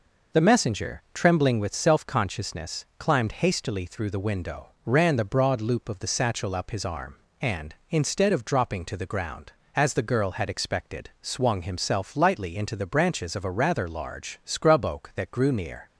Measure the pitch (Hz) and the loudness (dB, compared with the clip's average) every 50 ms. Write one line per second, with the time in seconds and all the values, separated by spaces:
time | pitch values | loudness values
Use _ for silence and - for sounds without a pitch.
0 | _ _ _ _ _ _ _ 160 160 202 240 233 - 131 107 - 98 - 120 - | _ _ _ _ _ _ _ 4 6 8 6 6 4 0 -2 -2 -4 -6 -8 -12
1 | _ _ _ - - 170 170 160 143 135 120 110 101 98 - - - 170 156 151 | _ _ _ 4 6 6 6 8 6 4 4 2 0 -2 -2 2 4 4 4 4
2 | - - - 123 101 90 - - 101 - - 87 80 - - - - _ _ _ | 2 0 0 0 0 0 -4 -6 -8 -8 -8 -10 -10 -8 -10 -12 -12 _ _ _
3 | - - 156 131 113 104 - - - 185 175 - - - 104 95 90 - - - | 0 2 2 4 2 0 -2 0 0 0 0 0 -4 -4 -4 -4 -6 -8 -6 -6
4 | 110 101 95 98 95 107 104 92 85 - 71 - - - _ _ _ 117 120 151 | -4 -4 -2 -2 -2 -2 -2 -2 -4 -6 -10 -10 -14 -18 _ _ _ 2 4 6
5 | 175 170 151 120 107 98 - 135 131 135 131 113 107 113 123 113 _ - 104 - | 6 4 4 2 0 0 2 2 2 2 2 0 0 -2 -2 -2 _ -8 -10 -8
6 | - - - - 131 117 117 - - 101 92 90 90 - - 101 92 95 82 69 | -6 -6 -2 0 0 -2 -2 -2 -4 -4 -4 -4 -6 -6 -8 -6 -4 -6 -6 -6
7 | 65 71 71 _ _ _ _ _ - 123 95 80 76 78 - _ _ _ - 160 | -10 -12 -16 _ _ _ _ _ -4 -4 -4 -4 -8 -12 -14 _ _ _ -2 0
8 | 143 - - - 196 208 196 139 110 - 147 131 120 - 104 92 85 - 104 90 | 0 0 0 0 2 2 2 0 -2 0 0 0 2 0 -2 -8 -6 -8 -6 -6
9 | 95 - - 98 87 80 65 - - - _ _ _ _ _ 139 147 139 - - | -6 -4 -4 -4 -4 -6 -8 -12 -14 -20 _ _ _ _ _ 0 0 2 0 -2
10 | 117 - 131 113 101 95 87 - 104 90 90 - - - 101 90 - _ - 73 | -2 0 0 0 0 0 -2 -4 -4 -4 -2 -6 -4 -4 -4 -4 -4 _ -14 -14
11 | - - _ _ - - - - 127 123 104 95 85 92 90 85 - - 120 98 | -14 -16 _ _ -12 -10 -4 0 0 0 0 0 -4 -6 -4 -4 -2 -2 -2 -2
12 | 95 - - 143 160 185 190 110 98 85 85 101 107 - 113 98 101 87 - 143 | -2 -4 0 2 2 2 2 0 -6 -6 -4 -4 -4 -4 -4 -6 -6 -2 0 0
13 | 175 180 - - - 82 - 98 90 95 90 104 135 175 170 139 92 85 80 80 | 0 0 0 -4 -6 -6 -6 -4 -4 -4 -2 0 0 0 0 -2 -4 -4 -4 -6
14 | 71 64 - 69 - - - - _ - - - - 160 156 147 101 90 76 73 | -6 -8 -10 -12 -12 -14 -16 -14 _ -8 -8 2 6 6 6 6 4 -2 -4 -6
15 | - - - - 95 - - 123 131 143 135 104 87 78 60 - - _ _ | -12 -10 -6 -6 -6 -4 0 0 0 2 2 -2 -4 -6 -10 -14 -16 _ _